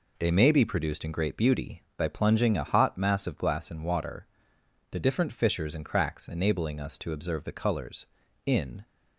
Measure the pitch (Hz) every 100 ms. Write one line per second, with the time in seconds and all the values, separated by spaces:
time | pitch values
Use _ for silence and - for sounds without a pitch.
0 | _ _ 85 87 131 151 113 90 78 73
1 | 78 80 78 - 117 127 - 87 _ -
2 | 80 - 107 110 117 95 67 107 131 -
3 | 98 98 - 76 87 76 - 80 80 85
4 | - - - _ _ _ _ _ _ 90
5 | 127 - 160 - 113 - 78 78 78 98
6 | 73 - - 82 98 90 78 76 71 -
7 | 87 76 85 80 80 - 107 80 62 -
8 | - _ _ _ - 120 67 73 - _
9 | _